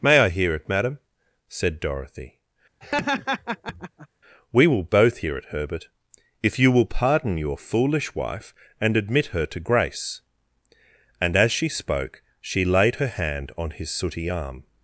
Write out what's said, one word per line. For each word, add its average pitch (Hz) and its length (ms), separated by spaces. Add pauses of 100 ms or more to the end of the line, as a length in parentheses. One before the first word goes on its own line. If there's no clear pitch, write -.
'May 143 180
I 107 100
hear 87 260
it, 76 120
madam?' 113 320 (480)
said 82 320
Dorothy. 67 600 (2000)
'We 131 160
will 107 160
both 107 340
hear 73 200
it, - 80
Herbert, 76 420 (540)
if 110 180
you 131 100
will 123 160
pardon 127 520
your 73 200
foolish 139 560
wife 64 400 (260)
and 110 160
admit 110 320
her 78 200
to - 120
grace.' - 640 (1000)
And 87 160
as 110 160
she - 160
spoke - 540 (200)
she - 220
laid 92 320
her 139 120
hand 71 500
on 82 140
his - 180
sooty 85 400
arm. 69 360 (180)